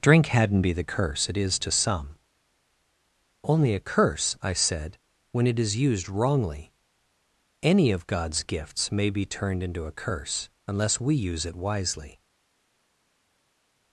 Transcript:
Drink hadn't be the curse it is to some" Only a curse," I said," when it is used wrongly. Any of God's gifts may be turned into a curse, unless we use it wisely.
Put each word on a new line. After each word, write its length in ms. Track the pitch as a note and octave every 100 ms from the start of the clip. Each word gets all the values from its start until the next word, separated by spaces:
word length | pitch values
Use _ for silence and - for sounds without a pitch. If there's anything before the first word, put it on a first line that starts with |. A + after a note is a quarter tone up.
Drink 260 | C#3 D#3+ D3
hadn't 360 | B2 A2 G2
be 100 | F2+
the 120 | E2+
curse 440 | E2+ - F2+ D#2 -
it 80 | G2
is 240 | G2 -
to 100 | -
some" 460 | - - F#2 D2 - _ _ _ _ _ _ _ _ _ _ _ _
Only 300 | - D#3+ C#3
a 60 | G2
curse," 580 | - - E3+ D#2 - -
I 120 | G2
said," 440 | F2+ - E2 D#2+ - _ _ _
when 140 | B2 B2
it 140 | A#2
is 160 | A2 G#2+
used 320 | C#3 G#2 F2+
wrongly. 640 | G2 B2+ C#3+ G2 D2+ D#2 _ _ _ _ _ _ _ _ _
Any 300 | D3 G3+ C#3
of 140 | F#2 -
God's 380 | F#2+ E2 D#2
gifts 480 | - E2+ D2+ - -
may 180 | G2+ G#2
be 160 | G2+ F#2+
turned 360 | - G2+ F#2
into 240 | F2+ F2 D#2+
a 60 |
curse, 560 | - - E2+ C#2+ - - _ -
unless 340 | G2+ G#2 -
we 160 | A#2+ D3+
use 280 | F#2 E2
it 120 | E2+ E2
wisely. 640 | F#2+ G#2 F2+ - D2+ - _ _ _ _ _ _ _ _ _ _ _ _ _ _ _ _ _